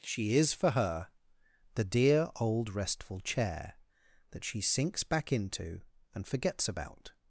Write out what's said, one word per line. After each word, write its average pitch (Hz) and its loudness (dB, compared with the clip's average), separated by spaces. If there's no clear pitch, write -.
She 107 0
is, 151 6
for 170 2
her, 90 0
the 113 2
dear 135 4
old 113 0
restful 98 -6
chair - -4
that - -10
she - -6
sinks 143 0
back - -2
into 90 -2
and 101 -6
forgets - -2
about. - -10